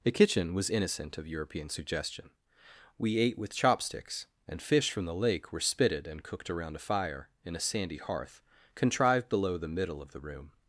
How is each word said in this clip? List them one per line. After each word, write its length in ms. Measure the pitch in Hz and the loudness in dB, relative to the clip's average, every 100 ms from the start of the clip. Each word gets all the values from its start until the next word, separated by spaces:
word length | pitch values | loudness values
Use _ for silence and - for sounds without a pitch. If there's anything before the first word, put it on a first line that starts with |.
The 80 | 117 | 0
kitchen 440 | - 208 - 82 | 6 6 8 2
was 160 | 92 95 | 0 0
innocent 480 | 110 92 - 76 - | 0 0 -2 -6 -8
of 100 | 80 | -6
European 400 | 80 76 85 78 | -6 -6 -8 -8
suggestion; 600 | - 76 80 - - - _ _ _ - - - - | -8 -4 -4 -4 -10 -18 _ _ _ -20 -20 -20 -4
we 200 | 110 110 | 0 4
ate 200 | 120 - | 2 2
with 160 | 104 | -8
chopsticks, 760 | - 131 120 - 60 - - - _ - | 2 4 4 0 -8 -8 -10 -10 _ -10
and 140 | 78 | -10
fish 300 | - 147 - | 2 2 4
from 140 | - | -2
the 100 | 85 | -4
lake 360 | 85 117 90 - | 0 0 0 -4
were 80 | 82 | -2
spitted 480 | - - 123 78 80 | -2 2 2 2 -6
and 160 | 76 | -12
cooked 280 | - - - | -10 -10 -4
around 240 | 85 80 | -4 -4
a 40 | 78 | -8
fire 500 | - 101 90 69 - _ | -2 0 0 -6 -12 _
in 100 | 87 | -8
a 60 | 85 | -4
sandy 360 | - 110 90 76 | -2 -2 -4 -6
hearth, 440 | - 85 65 - _ _ _ | -4 -6 -6 -16 _ _ _
contrived 540 | - 127 - 127 127 - | 0 0 4 4 4 2
below 280 | 104 95 87 | 2 2 0
the 120 | 80 | -2
middle 320 | 85 90 73 | -2 -2 -4
of 100 | 69 | -10
the 80 | 69 | -12
room. 320 | 73 73 73 _ | -12 -12 -14 _